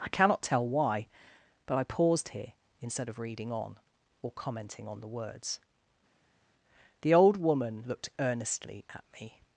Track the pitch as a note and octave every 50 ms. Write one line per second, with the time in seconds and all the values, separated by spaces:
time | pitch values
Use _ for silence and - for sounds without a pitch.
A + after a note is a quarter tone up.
0 | - - - - F#3+ G3+ G3 - - - D3 B2 A#2+ A#2+ B2+ D3 D3+ A#2+ G#2+ G#2+
1 | A2 _ _ - - - - - _ _ _ _ _ - C#3 C3 C3 - - -
2 | E3+ E3 E3+ E3 - - - G#2+ - A#2 - _ _ _ _ _ - A#2 - -
3 | B2+ A2+ A2 A2+ A#2 A2+ A2+ A2 A2 A#2 A#2+ A2 G#2+ G#2+ G#2 - _ _ _ _
4 | _ _ _ _ - B2 _ - - C3+ A#2 A2+ G#2+ G#2 - - A2 G#2+ G#2+ G#2
5 | A2+ A2 A#2 A#2+ A2+ G#2 - A#2+ - - - - _ _ _ _ _ _ _ _
6 | _ _ _ _ _ _ _ _ _ _ _ _ _ _ _ _ - _ _ _
7 | - D3+ E3 E3+ F#3+ G3 G3+ G3 E3+ D#3+ D3+ C3+ B2 A2+ A2 G#2+ A2 B2 B2 -
8 | - - _ - C#3 B2+ A#2+ A#2+ A2+ - - - - - G2+ G#2 - - - -
9 | _ _ - - A2 A2 - _ _ _ _